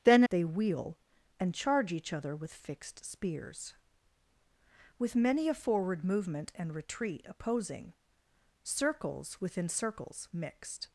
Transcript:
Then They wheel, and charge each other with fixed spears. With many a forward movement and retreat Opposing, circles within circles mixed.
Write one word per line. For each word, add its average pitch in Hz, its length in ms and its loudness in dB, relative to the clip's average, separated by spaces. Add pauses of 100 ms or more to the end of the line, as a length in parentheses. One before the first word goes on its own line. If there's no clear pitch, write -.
Then 247 260 12
They 175 140 2
wheel, 165 540 -2 (420)
and 180 160 0
charge 277 360 2
each 165 220 -4
other 147 220 -4
with 156 180 -10
fixed - 520 -14
spears. - 680 -8 (1200)
With 240 180 -2
many 262 340 4
a 302 40 2
forward 185 520 0
movement 180 500 -2
and 165 200 -6
retreat 170 520 -8
Opposing, - 680 -6 (720)
circles - 760 -4
within 175 280 -4
circles - 640 -6
mixed. - 640 -10